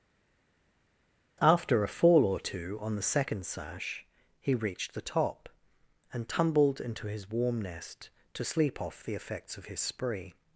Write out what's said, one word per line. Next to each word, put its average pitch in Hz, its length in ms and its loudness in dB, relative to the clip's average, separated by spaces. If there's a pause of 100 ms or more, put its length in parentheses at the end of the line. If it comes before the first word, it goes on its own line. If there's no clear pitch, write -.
(1400)
After 147 440 6
a - 40 -4
fall 170 360 8
or 95 160 0
two 92 400 -6
on 107 160 -2
the 98 120 -4
second 113 360 -2
sash, - 600 -10 (360)
he 139 120 0
reached 107 400 -2
the - 80 -6
top, - 460 -2 (680)
and 120 140 -4
tumbled 147 540 2
into 110 260 -6
his 104 220 -6
warm 120 320 0
nest - 480 -10 (240)
to - 100 -6
sleep 147 400 0
off 87 220 -8
the 110 100 -6
effects - 460 -8
of 95 80 -14
his 98 140 -8
spree. 95 520 -4 (220)